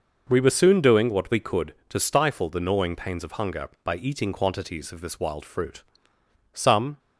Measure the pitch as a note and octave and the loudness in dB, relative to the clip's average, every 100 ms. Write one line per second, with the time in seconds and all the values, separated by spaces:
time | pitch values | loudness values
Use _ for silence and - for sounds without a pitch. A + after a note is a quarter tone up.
0 | _ _ - B2+ C3 - F3+ G3 C#3 G#2+ | _ _ 0 4 4 6 4 6 6 6
1 | A#2+ G2 - A2+ - F#2 D#2 - _ G#2 | 4 0 -2 -4 -2 -4 -4 -12 _ -4
2 | - C#3+ D3+ - E2+ F2 F2+ G2+ F2+ E2+ | 0 2 0 -2 -4 -4 -2 0 -2 -4
3 | F#2+ F2 E2 - G2+ D#2+ C2+ _ - F2+ | -8 -8 -8 -6 -6 -6 -10 _ -8 -6
4 | C3 D3 G2+ F#2 F#2+ F#2 F2+ E2 D2+ E2+ | -6 -4 -6 -2 -2 -2 -10 -12 -12 -12
5 | E2 - E2 D2+ - - D#2 - _ _ | -12 -8 -8 -8 -10 -8 -8 -10 _ _
6 | _ _ _ _ _ - C3 G#2+ C3 D3 | _ _ _ _ _ -2 2 2 0 -10
7 | _ | _